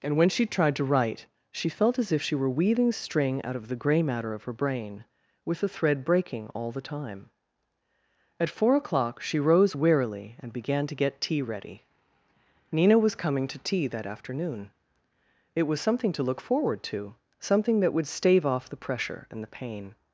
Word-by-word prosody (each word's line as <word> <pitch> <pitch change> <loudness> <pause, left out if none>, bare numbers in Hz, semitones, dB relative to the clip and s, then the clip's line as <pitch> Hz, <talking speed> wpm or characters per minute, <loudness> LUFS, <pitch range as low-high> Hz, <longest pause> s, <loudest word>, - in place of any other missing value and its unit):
And 145 +1 -1
when 170 +3 +7
she 235 +5 +2
tried 160 -9 +2
to 145 - 0
write 130 -5 +1 0.3
she 165 - -2
felt 225 +9 +2
as 220 -9 0
if 150 - +2
she - - -2
were 135 -2 +1
weaving 225 - +3
string 135 -9 -1
out 125 +1 -5
of 110 -3 -12
the 125 - -4
grey 145 +6 +2
matter 120 -7 -2
of 105 - -10
her 125 - -7
brain, 115 -5 -4 0.4
with 170 0 -3
the 200 - +1
thread 145 -7 0
breaking 170 -11 0
all 115 +1 -5
the 135 - -7
time. 135 -8 -9 1.1
At 170 -1 +1
four 235 - +4
o'clock 135 - -1
she 155 - -2
rose 165 +5 +5
wearily 125 -9 +1
and 120 -2 -12
began 140 +4 -1
to 150 - -7
get 140 -1 -1
tea 150 -3 0
ready. 110 -6 -8 0.9
Nina 195 +8 +7
was 220 -1 +2
coming 140 -5 -1
to 140 - -9
tea 165 0 -1
that 110 -4 -7
afternoon. 115 - -7 0.9
It 165 - +3
was 155 -1 -1
something 225 -2 +1
to 145 -4 -3
look 130 0 -2
forward 265 +2 -1
to, 100 +2 -7 0.2
something 215 +2 +2
that 180 - +3
would 160 -1 0
stave 185 +3 +4
off 130 -1 -1
the - - -9
pressure - - -5
and 110 - -9
the 110 - -10
pain. 110 -4 -11
145 Hz, 195 wpm, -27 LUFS, 120-175 Hz, 1.1 s, when